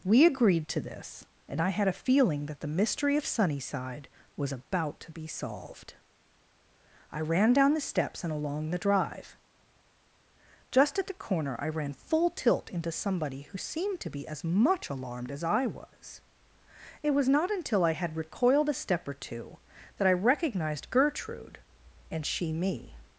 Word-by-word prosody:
We 225 - +8
agreed 220 - +5
to - - -1
this, - - -11 0.2
and - - -5
I 165 - +3
had 200 +2 0
a 190 - -1
feeling 235 - +3
that 150 -1 -9
the - - -6
mystery 225 - +1
of 300 - -3
Sunnyside 140 - -2 0.3
was 140 -2 -3
about 150 +4 -3
to 165 - -14
be 160 -1 -10
solved. 160 - -9 1.2
I 150 - -5
ran 170 +9 +4
down 275 +2 +6
the 310 - -1
steps - - -2
and 165 - -2
along 150 +1 -3
the 180 - -1
drive. 200 +1 0 1.4
Just 285 +6 +5
at 385 - +1
the 390 - -7
corner 160 - -3
I 145 - -2
ran 155 -2 -3
full 320 - +1
tilt 250 - +1
into 170 -2 -3
somebody 155 -7 -3
who 190 - -8
seemed 365 - -3
to - - -6
be 140 0 -8
as 155 -2 -8
much 220 - +2
alarmed 125 -2 -7
as 140 +4 -6
I 215 +10 +2
was. - - -11 0.8
It 300 - +2
was 280 -2 +2
not 300 +7 +4
until 285 - +1
I 165 - +4
had 160 -1 -4
recoiled 250 - +3
a - - 0
step 185 -8 -2
or 140 - -5
two 115 -3 -10 0.4
that 195 - +4
I - - +7
recognized 190 - 0
Gertrude, 285 +4 0 0.5
and 160 -1 -4
she 160 +1 -1
me. 180 - -3
180 Hz, 170 wpm, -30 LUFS, -, 1.4 s, We